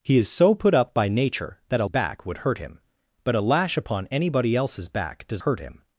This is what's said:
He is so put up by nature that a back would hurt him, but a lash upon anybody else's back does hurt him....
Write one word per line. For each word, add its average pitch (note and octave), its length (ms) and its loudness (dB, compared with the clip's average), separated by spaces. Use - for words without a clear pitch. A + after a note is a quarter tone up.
He C3+ 140 4
is A2+ 120 4
so G3 260 6
put G3+ 180 2
up C3 200 2
by G#2 160 2
nature A2 500 -2
that A#2+ 120 0
a G#2 60 2
back G2+ 380 -4
would F2 120 -6
hurt B2+ 200 -2
him, - 220 -14
but A#2+ 120 0
a G#2+ 40 2
lash D3+ 380 0
upon G2 320 -4
anybody C3 460 0
else's B2 320 -4
back - 400 -8
does G2+ 160 -6
hurt B2 220 -4
him.... - 240 -16